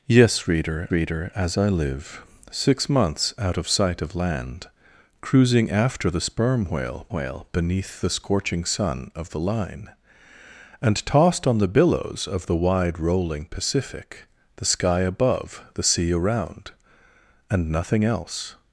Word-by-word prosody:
Yes, 120 -2 +7
reader 80 -1 -1
reader, 85 0 -2
as 90 -2 -2
I 100 +1 +3
live, 75 -7 -3 0.3
six 135 +1 +1
months 105 - +2
out - - -2
of - - -4
sight 90 -4 +2
of - - -7
land; 75 -9 -5 0.5
cruising 125 -4 +4
after 105 -3 +1
the 85 0 -3
sperm 115 -2 0
whale 65 -1 -6
whale - - -6
beneath 90 +2 -3
the - - 0
scorching 95 -3 -2
sun 65 -7 -2
of 85 +2 -10
the 75 - -6
Line, 100 +1 -4 0.9
and 105 -3 +1
tossed 165 +2 +4
on 120 -4 +3
the 100 -3 +2
billows 90 - +2
of - - -6
the 85 - +1
wide 90 -1 +1
rolling 80 -2 -1
Pacific - - -5 0.3
the - - -11
sky 90 0 +2
above, 95 +8 -1
the - - -5
sea 85 -1 +4
around, 100 +7 -2 0.8
and 85 -5 0
nothing 100 +7 0
else! 115 0 -3
90 Hz, 145 wpm, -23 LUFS, 85-110 Hz, 0.9 s, Yes